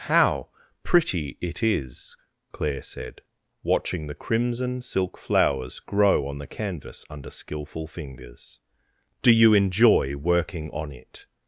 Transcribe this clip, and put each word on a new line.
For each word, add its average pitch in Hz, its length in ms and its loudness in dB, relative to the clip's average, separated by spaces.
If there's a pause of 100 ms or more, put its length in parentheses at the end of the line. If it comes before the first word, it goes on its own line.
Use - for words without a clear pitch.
How 117 440 2 (360)
pretty 85 560 0
it 85 220 -4
is," 76 540 -4 (360)
Claire 71 300 -4
said, 64 380 -10 (420)
watching 85 440 -2
the 73 80 -6
crimson 123 680 -2
silk 92 380 -2
flowers 73 640 0
grow 98 460 2
on 69 120 -6
the 71 80 -8
canvas 90 640 -8
under 71 200 -10
skillful 78 560 -6
fingers; 64 760 -12 (600)
"do 123 100 6
you 113 220 8
enjoy 92 600 4
working 80 540 0
on 73 220 -6
it?" - 340 -18 (200)